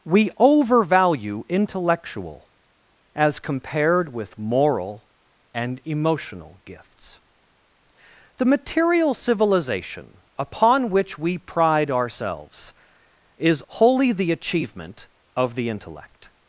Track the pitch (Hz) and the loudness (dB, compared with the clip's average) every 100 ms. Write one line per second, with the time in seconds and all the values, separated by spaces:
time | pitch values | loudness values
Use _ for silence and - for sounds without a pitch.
0 | 160 190 208 - 254 302 240 247 175 185 | 4 4 4 4 6 6 4 2 4 4
1 | 185 147 104 104 - 180 208 196 170 170 | 4 0 -4 -8 -4 -2 -2 -2 -2 -2
2 | - 107 85 78 _ _ _ _ _ _ | -4 -10 -10 -14 _ _ _ _ _ _
3 | _ 151 151 - - 135 - 151 151 180 | _ 0 0 0 -6 -6 -4 -2 2 0
4 | 165 120 104 - 107 123 147 113 92 107 | -2 -8 -10 -8 -2 2 2 0 -4 -12
5 | _ _ _ _ _ 120 120 127 160 151 | _ _ _ _ _ -6 -6 -8 -6 -2
6 | 160 156 - 92 78 90 - 90 - _ | 0 -2 -6 -14 -18 -20 -20 -20 -20 _
7 | - - _ _ _ _ _ _ _ _ | -20 -20 _ _ _ _ _ _ _ _
8 | _ - _ - 254 277 - 320 330 339 | _ -20 _ -2 2 2 0 0 2 2
9 | 311 247 - 214 214 185 127 98 - - | 2 0 -2 2 4 2 0 -6 -6 -14
10 | 60 _ _ - 135 - 220 262 240 190 | -16 _ _ -8 -8 2 4 4 2 0
11 | 190 - 160 180 - 170 165 151 151 127 | -2 -4 -4 -4 -6 0 2 2 0 0
12 | 120 - 104 78 76 - - _ _ _ | -2 -4 -6 -6 -10 -16 -18 _ _ _
13 | _ _ _ _ 165 160 - - 226 262 | _ _ _ _ 0 0 -4 4 4 6
14 | 269 190 175 165 - 170 - 95 82 - | 2 0 -2 -2 -2 -4 -4 -10 -14 -16
15 | - _ _ - 127 120 117 104 - 76 | -20 _ _ -2 -2 -2 -4 -6 -10 -16
16 | - _ - _ | -20 _ -20 _